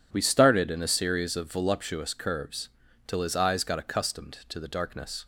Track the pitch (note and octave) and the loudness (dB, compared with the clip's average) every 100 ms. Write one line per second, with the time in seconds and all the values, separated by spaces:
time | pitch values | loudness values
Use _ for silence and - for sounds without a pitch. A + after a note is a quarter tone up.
0 | _ G2+ - - C3+ G#2 E2 E2 E2+ - | _ -2 2 8 8 8 2 -2 0 0
1 | F2+ F2+ F2 F2 E2 F#2 F#2 G2 - E2 | 0 0 0 -4 -4 0 0 0 -2 -6
2 | D2+ - - D#2+ C#2 - - _ - _ | -6 -6 -4 -4 -6 -10 -12 _ -20 _
3 | - F#2 E2+ F2 F#2 F#2 - E2 - - | -6 -2 -2 2 2 2 0 -4 -2 -2
4 | - - - - - E2+ F#2 F2+ F2 - | -2 -6 -12 -16 -12 -10 -6 -4 -4 -6
5 | C#2 - | -10 -10